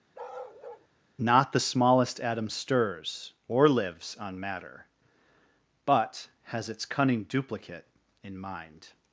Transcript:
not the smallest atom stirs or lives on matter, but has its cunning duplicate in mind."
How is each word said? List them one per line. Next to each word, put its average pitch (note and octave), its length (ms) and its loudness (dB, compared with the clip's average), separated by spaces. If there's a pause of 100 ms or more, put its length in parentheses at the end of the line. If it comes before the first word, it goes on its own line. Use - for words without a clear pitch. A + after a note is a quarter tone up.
(1200)
not B2 320 6
the C3+ 80 4
smallest B2+ 600 4
atom A2+ 280 -4
stirs G#2 840 -4 (160)
or B2+ 180 4
lives G2 540 0
on F#2+ 180 -8
matter, F2 460 -10 (1000)
but - 440 2 (160)
has A2 240 -6
its - 160 -8
cunning B2+ 440 2
duplicate G#2+ 560 -6 (380)
in G2 140 -12
mind." E2 520 -12 (240)